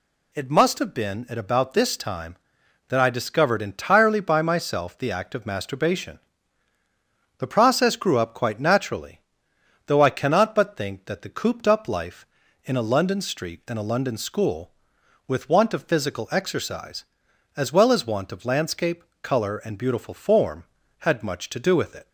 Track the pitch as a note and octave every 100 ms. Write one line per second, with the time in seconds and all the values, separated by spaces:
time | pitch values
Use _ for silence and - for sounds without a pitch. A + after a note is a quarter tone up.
0 | _ _ _ - C3 D#3 B3+ - A3+ C3
1 | G2+ G2+ - A2+ G2 B2 C3 G3+ B3 -
2 | - F2 E2 F2+ _ _ _ _ _ C3
3 | B2+ B2 - - C#3+ A2 G#2 - - G3+
4 | A3 G#3+ F#3 D#3 D#3+ E3+ - G2 F2 -
5 | B2 F#2 F#2+ B2+ G#2 G2 - B2 D#3 E3
6 | - D2 _ _ _ _ _ _ _ _
7 | _ _ _ _ C3 - B3 B3 A#3+ -
8 | G3+ B2 A2+ - A2 G#2 D3+ G#3 - G2
9 | D2 - _ _ _ _ _ _ - D3
10 | C#3+ - C#3+ E3 G#3+ G#3+ G3+ - G2+ G2
11 | - G2+ G2 - A3 A#3+ G#3 G#3+ G#3+ F#2
12 | E2+ - _ _ _ _ - C3 A2 C3+
13 | F#3 G3 - - F2 F2 - A2+ G#2 A#2+
14 | C3 A2 - - F3 D#2+ F2 _ _ _
15 | _ _ - C3 - F3 A3+ D3 - E3
16 | C3+ - A2 - - C#3 - F2+ - -
17 | _ _ _ _ _ - C#3 F3 A#3 A#3
18 | A#2 G2+ F#2+ F#2 A#2+ C3+ E3 - E3+ E3+
19 | _ _ - C3 G2+ G#2 A2+ G2+ B2 A#2
20 | - F2+ - G#3+ G#2 D#2 - _ _ _
21 | F3 B2+ G#2 F2 - A#2+ F3+ F3 G#2 -
22 | _